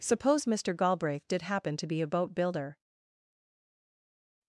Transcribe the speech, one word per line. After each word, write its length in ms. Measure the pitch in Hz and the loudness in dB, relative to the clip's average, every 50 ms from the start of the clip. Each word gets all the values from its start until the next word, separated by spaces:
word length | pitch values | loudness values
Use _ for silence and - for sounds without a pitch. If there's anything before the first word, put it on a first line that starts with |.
| - | 2
Suppose 440 | - 240 226 - 262 294 302 - | 2 0 2 4 4 4 4 2
Mister 260 | 233 220 208 - - 175 | 0 -2 0 -2 -4 0
Galbraith 540 | 165 190 180 185 165 170 151 143 147 _ | 2 2 2 2 2 0 -2 -2 -4 _
did 160 | _ 190 175 165 | _ -2 -2 -2
happen 340 | 180 202 196 - 156 151 | -2 -4 -2 -2 -2 -4
to 80 | 151 - | -4 -4
be 160 | 156 165 160 | -4 -2 -2
a 60 | 160 | 0
boat 260 | 151 175 175 180 - 180 | 0 0 0 0 0 0
builder? 420 | - 175 180 180 156 139 143 156 _ _ _ _ _ _ _ _ _ _ _ _ _ _ _ _ _ _ _ _ _ _ _ _ _ _ _ _ _ _ _ _ _ _ _ | 0 0 0 0 -2 -6 -6 -10 _ _ _ _ _ _ _ _ _ _ _ _ _ _ _ _ _ _ _ _ _ _ _ _ _ _ _ _ _ _ _ _ _ _ _